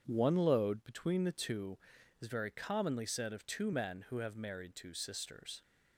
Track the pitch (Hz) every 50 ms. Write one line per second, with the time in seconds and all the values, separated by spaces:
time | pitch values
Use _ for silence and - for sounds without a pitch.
0 | _ - 117 113 117 139 170 180 175 165 139 113 107 101 104 110 _ - - -
1 | - 165 180 185 185 180 170 - - - 117 104 98 98 95 - - - - -
2 | - - _ _ 117 110 120 113 107 104 _ - - - 202 220 208 165 131 117
3 | 113 - - - 117 110 107 101 - - - - 208 220 180 131 110 95 92 95
4 | 104 - 127 120 113 110 107 110 110 104 98 92 92 90 - - - 92 82 -
5 | - - 98 - - - - - - - - - _ _ _ _ _ _ _